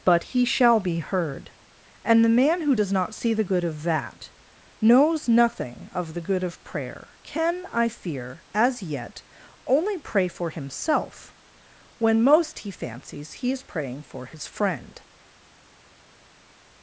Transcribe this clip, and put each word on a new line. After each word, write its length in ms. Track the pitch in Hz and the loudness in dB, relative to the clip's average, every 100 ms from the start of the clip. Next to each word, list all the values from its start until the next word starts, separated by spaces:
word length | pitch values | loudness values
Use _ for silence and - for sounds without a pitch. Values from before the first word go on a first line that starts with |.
But 200 | - 170 | 2 0
he 240 | - 247 | 0 -2
shall 340 | 247 - 247 226 | 0 2 4 4
be 200 | 180 170 | 0 -4
heard. 520 | - 185 160 139 - _ _ _ - - | -2 -2 -2 -6 -14 _ _ _ -20 -10
And 200 | - 226 | 2 4
the 40 | 226 | 6
man 320 | 233 277 359 | 4 4 2
who 140 | 302 | 2
does 200 | 220 196 | 2 2
not 220 | 196 180 | 0 -2
see 180 | - 233 | -2 0
the 120 | 220 | 0
good 220 | 196 185 | 0 0
of 180 | 170 151 | 0 -2
that, 480 | 160 156 117 - - - - - - _ | 0 0 -2 -14 -20 -20 -20 -20 -20 _
knows 480 | 220 247 302 330 - | 6 6 6 2 2
nothing 600 | 233 233 - 127 120 - | 4 4 0 -8 -8 -8
of 180 | - 160 | -6 -4
the 80 | 160 | -6
good 220 | 165 185 | -2 -2
of 200 | 175 - | -2 -6
prayer; 460 | - 156 127 - - - | -10 -8 -8 -10 -18 -20
can, 400 | - 311 330 359 359 | -10 -2 -2 -2 -4
I 140 | 233 233 | -2 -2
fear, 560 | - 185 139 123 131 _ | -2 -6 -6 -8 -14 _
as 300 | 208 247 247 | 0 0 0
yet, 400 | 165 139 117 - - - - - | -6 -6 -8 -14 -20 -20 -20 -14
only 320 | - 285 381 381 | 0 2 2 -4
pray 300 | - 202 185 | 0 0 0
for 240 | - 170 | -2 -6
himself, 800 | 160 139 - - 269 139 - - - _ _ _ - - _ | -6 -8 -6 0 0 -2 -12 -20 -20 _ _ _ -20 -20 _
when 260 | 226 226 | 2 4
most 340 | 240 311 320 - | 6 4 4 -8
he 120 | 202 | -12
fancies 640 | - 131 113 - 151 151 | -8 -8 -10 -12 -14 -12
he 180 | - 247 | -6 -4
is 100 | 262 | -4
praying 400 | - 170 135 135 | -6 -8 -6 -8
for 220 | 147 131 | -12 -12
his 220 | 127 151 - | -12 -14 -16
friend. 540 | - 202 147 80 - - - - _ _ _ _ _ - _ - _ _ _ _ _ _ _ | -2 -2 -2 -10 -20 -20 -20 -20 _ _ _ _ _ -20 _ -20 _ _ _ _ _ _ _